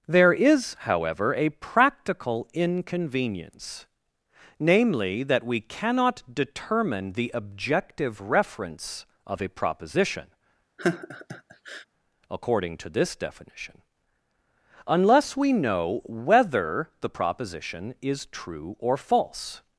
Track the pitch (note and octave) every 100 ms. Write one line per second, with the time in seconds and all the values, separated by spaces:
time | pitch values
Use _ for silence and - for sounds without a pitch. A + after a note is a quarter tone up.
0 | - F3 F3+ - B3+ D4+ - - - F2
1 | E2 D#2+ G#2+ C3 D3+ - - A3+ C4+ -
2 | - F3 B2 A2+ - D#3+ F3 F3+ F3 F3
3 | E3 B2+ B2 F#2+ D#2+ - - - - _
4 | _ _ _ _ - _ D#3 G3 A#3+ C3+
5 | F#2+ G2+ C3+ B2+ A#2 A#2+ - - A3 B3
6 | B3 B3 - B2 C#3 - - A3 G#3+ G2
7 | F#2+ F#2+ A#2+ A#2 G#2 G2+ - D#3+ - -
8 | C3+ G#2+ G2 E3 G#3 - F2+ D#2 - -
9 | - _ - G2 F#2+ - F2+ D#2 D#2 E3
10 | G3 - C2+ _ _ _ _ - F3 E3+
11 | - - - - _ - - - - _
12 | _ _ _ F#2 - A2+ F2 E2 F2 D#2+
13 | F3 - D#2 - - - - _ _ _
14 | _ _ _ _ _ _ _ - - E3+
15 | G3 C4+ - C4+ C#4 B3 B2+ F#2 E2+ A2
16 | - A2+ B2+ A3+ G#3 A#2+ D#2+ G2 D#3+ _
17 | - - F2 - A2 E2 - E2+ G#2 -
18 | C3+ C#3 - - - D#2 D#2+ - A#2 C3+
19 | - A#3+ - - - - _